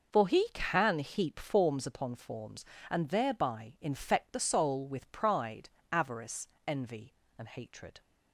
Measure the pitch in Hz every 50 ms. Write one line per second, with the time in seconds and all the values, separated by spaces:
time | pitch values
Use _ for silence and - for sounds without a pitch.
0 | _ _ - 214 202 180 285 370 427 466 _ - - - - 185 208 220 180 151
1 | 139 - - - 190 147 - - - - - 208 180 156 143 139 - 135 - -
2 | 139 123 123 - - - 120 110 110 107 104 - - - - - - - 175 170
3 | 165 131 185 214 254 277 247 - 156 131 113 110 113 107 - _ - 156 135 -
4 | - - 214 - - _ - 254 - - - 202 160 143 135 135 135 139 139 131
5 | - _ - - - 214 202 156 117 110 110 107 - - _ _ _ _ 165 170
6 | 156 135 120 113 113 110 - - - _ _ _ _ - 151 139 127 113 120 107
7 | 107 127 _ _ _ _ _ - 113 107 - 123 120 - - - - 82 _ -
8 | _ _ _ _ _ _